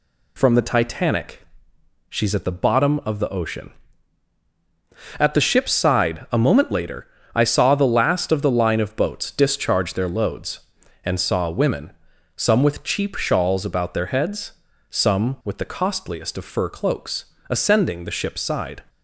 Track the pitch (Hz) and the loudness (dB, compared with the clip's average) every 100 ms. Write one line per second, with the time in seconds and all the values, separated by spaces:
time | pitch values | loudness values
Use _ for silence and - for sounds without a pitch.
0 | _ _ _ - 131 120 117 120 120 - | _ _ _ 2 4 4 2 0 0 0
1 | 175 92 - - - - _ _ _ _ | 0 0 -4 -18 -20 -20 _ _ _ _
2 | _ - 104 98 92 90 117 120 143 147 | _ -4 -2 0 -2 0 2 2 2 0
3 | 107 104 104 95 82 - - - - _ | -2 -4 -2 -2 -4 -8 -14 -20 -20 _
4 | _ _ _ _ _ _ _ _ _ _ | _ _ _ _ _ _ _ _ _ _
5 | - - 147 151 - 247 - - 160 123 | -20 -2 2 2 2 2 2 0 2 4
6 | 85 82 - 117 117 233 - 92 85 62 | 2 -2 -2 2 4 4 4 -2 -4 -10
7 | - _ _ - 120 - 131 139 135 117 | -14 _ _ 0 0 4 4 4 4 4
8 | 127 175 - 151 139 120 113 110 104 - | 2 0 0 0 2 4 4 2 0 0
9 | 87 64 - - 139 - - 95 90 - | -2 -2 -12 0 0 0 0 0 0 -4
10 | 92 98 101 62 - - _ _ _ _ | -2 -2 -2 -4 -12 -14 _ _ _ _
11 | 92 90 - 95 85 87 143 78 76 - | -4 -2 0 0 0 0 0 0 -8 -20
12 | _ _ _ - - 113 143 143 - - | _ _ _ -4 2 4 2 0 -6 -4
13 | 202 - - 98 90 95 98 90 90 87 | -4 -4 0 2 2 0 -2 -4 -2 -4
14 | 90 127 170 208 - _ _ _ _ - | -2 -2 -2 -4 -12 _ _ _ _ -2
15 | 113 98 117 131 107 - - - 190 196 | 0 2 0 -2 -8 -6 -8 -4 -4 -4
16 | - 82 80 - - - 90 - 196 - | -8 -8 -8 -10 -6 -4 -4 -2 -2 -2
17 | - - - _ - 117 - 214 139 87 | -6 -12 -12 _ -6 -4 2 2 2 -2
18 | 87 - - - - 147 73 76 - _ | -8 -6 -6 -6 -6 -6 -6 -10 -18 _